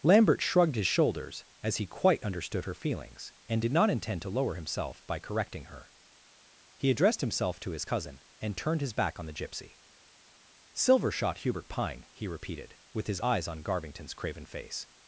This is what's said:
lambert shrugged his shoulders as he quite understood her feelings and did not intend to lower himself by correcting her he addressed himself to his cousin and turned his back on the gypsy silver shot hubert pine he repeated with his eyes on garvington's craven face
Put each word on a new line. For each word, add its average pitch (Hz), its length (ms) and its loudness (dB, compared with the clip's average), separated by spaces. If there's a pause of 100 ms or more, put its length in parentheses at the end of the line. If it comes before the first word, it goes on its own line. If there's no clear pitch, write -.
lambert 180 380 8
shrugged 170 340 4
his 104 120 2
shoulders 80 580 0 (160)
as 110 160 -2
he 107 80 -2
quite - 380 2
understood 90 420 -2
her 92 80 -4
feelings 78 600 -6 (160)
and 113 120 2
did 117 120 0
not 190 180 4
intend 107 320 -2
to 95 80 -6
lower 110 240 0
himself 80 540 -6
by 82 100 -2
correcting 98 460 -4
her - 260 -16 (840)
he 135 140 2
addressed 156 300 4
himself 104 400 -2
to 90 120 -6
his 78 120 -6
cousin 80 400 -4 (160)
and 107 200 -4
turned 160 240 -2
his 131 100 -4
back 95 260 -2
on 82 60 -8
the 78 80 -8
gypsy - 460 -10 (960)
silver 214 360 4
shot 90 280 -2
hubert 110 320 -2
pine 76 420 -4
he 107 160 -8
repeated 78 480 -8 (160)
with 107 140 -4
his 95 160 -2
eyes 104 280 0
on 80 140 -8
garvington's 80 540 -4
craven 76 320 -8
face - 400 -10 (200)